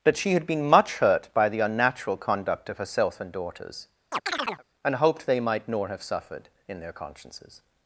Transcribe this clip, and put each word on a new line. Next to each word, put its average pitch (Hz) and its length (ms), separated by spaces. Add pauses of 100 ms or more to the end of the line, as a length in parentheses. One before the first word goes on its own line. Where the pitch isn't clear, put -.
That 151 140
she 196 160
had 170 140
been 151 200
much 175 280
hurt 95 360
by 107 160
the 107 120
unnatural 110 580
conduct 95 520
of 101 100
herself 101 420
and 95 100
daughters, - 560 (960)
and 139 140
hoped - 320
they 127 120
might 113 280
nor 104 220
have 98 120
suffered - 480 (180)
in 95 120
their 82 140
consciences. - 720 (240)